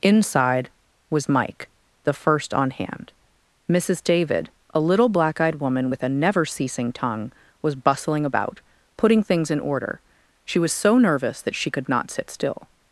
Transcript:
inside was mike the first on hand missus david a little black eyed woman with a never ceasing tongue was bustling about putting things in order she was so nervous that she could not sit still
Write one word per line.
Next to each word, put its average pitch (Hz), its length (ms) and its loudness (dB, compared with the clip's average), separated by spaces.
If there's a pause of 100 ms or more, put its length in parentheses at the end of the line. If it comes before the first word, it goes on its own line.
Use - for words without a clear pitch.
inside 135 680 2 (400)
was 151 180 -2
mike - 400 -2 (340)
the 147 100 0
first 151 400 0
on 135 180 0
hand - 420 -12 (540)
missus 175 340 0
david 170 480 0 (240)
a 160 60 2
little 190 300 4
black 165 300 0
eyed 160 200 0
woman 131 320 -2
with 127 160 -4
a 127 40 -2
never 160 360 0
ceasing 123 480 -6
tongue 110 400 -6 (300)
was 147 120 -2
bustling 139 500 0
about 117 360 -2 (360)
putting 220 280 4
things 165 260 0
in 151 80 0
order - 420 -4 (440)
she - 160 -2
was 165 120 0
so 214 260 4
nervous 151 440 2
that - 140 -4
she - 120 -6
could 135 200 -4
not 127 240 -2
sit - 180 -8
still - 380 -6 (240)